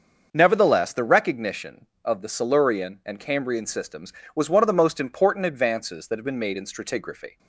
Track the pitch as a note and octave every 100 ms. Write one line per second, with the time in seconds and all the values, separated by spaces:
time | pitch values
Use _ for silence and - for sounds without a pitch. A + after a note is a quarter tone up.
0 | _ _ _ D3+ F3+ G3+ F#3 G2+ F2 -
1 | A#2 F#3 - B2 G#2+ - D#2 A#1+ _ _
2 | - G#2+ G#2+ - A#2+ C#3+ C#3 G2+ F#2 G2+
3 | - G2+ - C#3+ B2+ A#2 G#2+ G#2+ - D#2
4 | F2+ - - - D3 F#3+ A3 F3 E3 -
5 | C3 - F#3+ G#3+ F3+ C3 A#2+ A2+ - E2
6 | - A2 B2+ B2+ G#2+ G2 G2 - G#2 A#2+
7 | - - - _